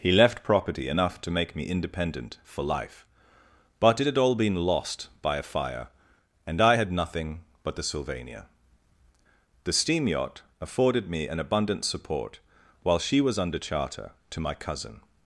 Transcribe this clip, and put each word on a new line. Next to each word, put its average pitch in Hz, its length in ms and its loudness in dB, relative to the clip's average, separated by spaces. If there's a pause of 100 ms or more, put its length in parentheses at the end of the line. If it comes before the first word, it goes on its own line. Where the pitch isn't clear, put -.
He 92 100 4
left 104 300 6
property 90 460 0
enough 90 340 0
to - 80 -8
make 85 260 -2
me 80 60 -6
independent 82 800 -6
for - 200 -8
life, 73 420 -6 (760)
but 113 220 6
it 139 60 0
had 139 120 2
all 127 160 6
been 107 220 2
lost 87 540 -2 (120)
by 73 160 0
a 71 60 -6
fire, 64 460 -6 (580)
and 82 140 -2
I 117 160 6
had 110 180 0
nothing 82 480 -4 (240)
but 76 120 -4
the 80 60 -6
Sylvania. 69 600 -8 (1200)
The 90 80 -2
steam 156 340 2
yacht 67 360 -2 (180)
afforded 123 480 0
me 80 180 -4
an 80 140 -4
abundant 104 460 -2
support - 540 -6 (420)
while 87 160 4
she 139 240 2
was 123 160 0
under 85 200 -2
charter 69 520 -6 (180)
to - 100 -10
my 76 140 -4
cousin. - 480 -8 (240)